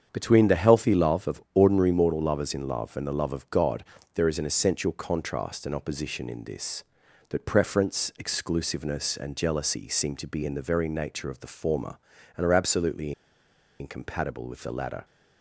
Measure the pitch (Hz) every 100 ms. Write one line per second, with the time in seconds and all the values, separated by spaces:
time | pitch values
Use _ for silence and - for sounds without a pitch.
0 | _ - - 113 107 87 107 113 - 95
1 | 80 87 - 73 _ 98 98 98 92 87
2 | 85 78 78 73 71 71 67 60 57 -
3 | 71 73 73 67 - 90 78 55 - -
4 | _ - 82 78 76 - 98 82 92 -
5 | - 85 - 65 50 - 71 71 76 71
6 | 73 - 62 57 55 50 - - - _
7 | _ _ _ - - 107 95 101 98 -
8 | - - - - - 85 80 76 76 73
9 | - - 71 71 82 78 71 55 52 -
10 | 73 69 71 78 73 71 67 85 80 78
11 | 78 - 69 67 - - 82 76 53 -
12 | _ - - - 87 87 87 92 85 -
13 | 76 71 _ _ _ _ _ _ 69 64
14 | 64 85 73 60 62 62 60 62 65 50
15 | - _ _ _